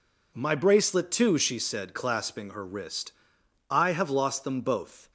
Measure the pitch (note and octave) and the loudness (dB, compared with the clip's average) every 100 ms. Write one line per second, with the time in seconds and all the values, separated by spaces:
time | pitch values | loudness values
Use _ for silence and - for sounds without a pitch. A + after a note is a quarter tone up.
0 | _ _ _ - D3 D3+ F#3 G#3 G3 F#3 | _ _ _ -6 -2 2 6 6 6 0
1 | F3 - A#3+ D3+ - A#2+ - A2+ F#2+ - | -2 2 4 4 0 -2 -6 -6 -8 -6
2 | B2+ A2+ - - G2+ G2+ F#2 G2 E2 - | -2 -2 -4 -10 -10 -10 -8 -8 -8 -10
3 | - _ _ _ _ _ _ C#3 F3+ E3 | -12 _ _ _ _ _ _ 2 2 0
4 | F3 C3+ C3+ - C#3 C3 A#2+ A2 - - | 0 0 0 -2 -6 -4 -2 -2 -4 -18
5 | - | -20